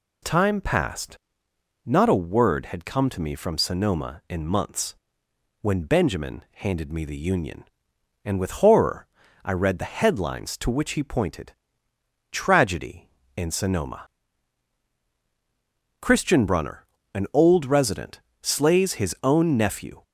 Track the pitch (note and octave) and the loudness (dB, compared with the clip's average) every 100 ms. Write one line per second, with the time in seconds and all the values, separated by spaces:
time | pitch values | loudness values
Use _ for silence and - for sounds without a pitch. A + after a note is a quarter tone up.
0 | _ _ - E3 G3+ G#3 - G2+ - - | _ _ -2 2 2 0 -2 -2 -2 -8
1 | - - _ _ _ _ _ _ - D3+ | -14 -16 _ _ _ _ _ _ 0 2
2 | A#3 B2 E2+ G#2+ A2+ C#2+ - F2+ - C3+ | 4 2 0 2 4 2 -4 -12 -6 -2
3 | C3+ - D#2 C#2+ F#2 D#2+ - F2+ G#2 E2+ | -2 -2 -6 -6 -6 -4 -4 0 0 0
4 | B1+ D2+ _ E2+ D#2 G2 - - - - | -4 -12 _ -8 -2 -2 -2 -8 -10 -12
5 | _ _ _ _ _ _ G#2+ F#2+ D#2 E3 | _ _ _ _ _ _ -2 -2 0 2
6 | E3 F2+ C#2 - _ - G#2 F2 D2 E2 | 2 -2 -8 -12 _ -8 -4 -4 -4 -6
7 | D2+ C#2+ E2 F#2 C#2+ G1+ - _ _ _ | -6 -6 -2 -2 -4 -12 -20 _ _ _
8 | _ _ G#2 G2 F#2 - G#3 G#3+ D#2 - | _ _ -6 -4 -4 2 4 6 2 -4
9 | _ _ _ _ - F#2 F#2+ F2+ - - | _ _ _ _ -6 0 0 0 -8 0
10 | A3 C3+ D#2+ B1+ - - C3+ B2 D3+ - | 0 2 -4 -6 -10 -6 -2 -2 -2 -4
11 | C#3+ C3 F2+ - - _ _ _ _ _ | -4 -2 -2 -4 -18 _ _ _ _ _
12 | _ _ _ - - F#3 A2 E2+ B1+ - | _ _ _ -6 4 4 4 0 -8 -16
13 | _ _ _ - E2+ - G2 F2+ C2+ A#1 | _ _ _ -6 -6 -2 -2 -2 -4 -10
14 | - _ _ _ _ _ _ _ _ _ | -16 _ _ _ _ _ _ _ _ _
15 | _ _ _ _ _ _ _ _ _ _ | _ _ _ _ _ _ _ _ _ _
16 | - B3 - E3 F#2 F2+ C2+ - _ _ | 2 2 4 2 4 0 -2 -12 _ _
17 | _ F#2+ G2 C3+ E3 F3+ C3 C#3+ B2 F2 | _ -8 0 6 6 6 4 2 2 -4
18 | A1+ - _ _ - - D3 F3+ F#3+ - | -8 -16 _ _ -6 2 4 4 2 -2
19 | F#2+ - C3 D#3 E3+ B2+ G#2 - B1 - | -4 0 2 4 4 2 0 -2 -14 -16
20 | _ | _